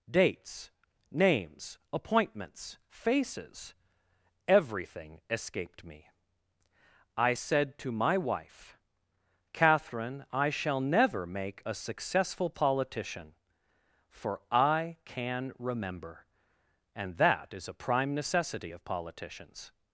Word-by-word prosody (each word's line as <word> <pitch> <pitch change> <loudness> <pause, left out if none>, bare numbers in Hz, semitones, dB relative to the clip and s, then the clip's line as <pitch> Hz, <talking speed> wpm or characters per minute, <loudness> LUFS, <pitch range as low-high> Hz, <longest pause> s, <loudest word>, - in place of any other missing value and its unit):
Dates, - - +2 0.4
names, - - +2 0.2
appointments, 225 0 -1
faces 255 +2 -2 0.7
everything 105 - +2
escaped - - -5
me. 75 -2 -19 1.1
I 120 +2 +4
said 145 +2 0
to 130 - -5
my 115 - +2
wife, 185 - -5 0.7
'Catherine, 140 -5 +3
I 140 +3 +2
shall 145 -2 -1
never 155 - +3
make 95 +2 -7
a - - -3
successful 180 -1 -1
politician, 130 - -2 0.7
for - - -6
I 160 +6 +3
can 125 +1 -5
remember, 95 -9 -7 0.7
and 95 -4 -7
that - - +4
is - - -9
a - - -9
prime 130 +3 0
necessity 150 - -2
of 85 - -16
politicians. 85 -1 -9
130 Hz, 95 wpm, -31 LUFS, 100-155 Hz, 1.1 s, I